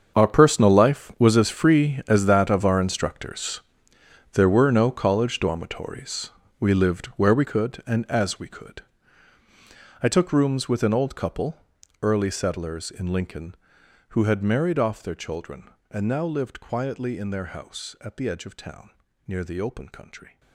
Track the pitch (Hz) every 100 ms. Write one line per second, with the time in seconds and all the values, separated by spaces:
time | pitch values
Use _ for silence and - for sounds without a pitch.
0 | _ - 107 - 151 - 107 98 120 143
1 | - - 113 113 107 - 160 156 147 135
2 | - 107 98 98 95 98 95 95 92 -
3 | 76 - - - - - _ _ _ _
4 | _ _ _ - 95 107 139 117 120 -
5 | 98 101 120 - 87 82 85 - - -
6 | 139 - - _ _ _ 101 98 92 87
7 | - - 101 120 143 110 117 - - 113
8 | 113 117 98 - 87 - - - _ _
9 | _ _ _ _ _ _ _ - - -
10 | 120 185 180 147 139 135 - 120 110 113
11 | 135 - 87 - 120 - _ _ _ _
12 | 107 107 98 - 98 87 85 80 - -
13 | 90 92 90 78 82 - _ _ _ _
14 | _ 117 107 104 101 120 175 156 113 107
15 | - 82 - 82 - 69 - _ _ 107
16 | 104 139 170 151 123 - - 117 135 127
17 | 123 95 101 98 90 82 - - - -
18 | 110 - 123 87 98 - - - - _
19 | _ _ - 92 85 87 110 - 67 -
20 | - - - _ _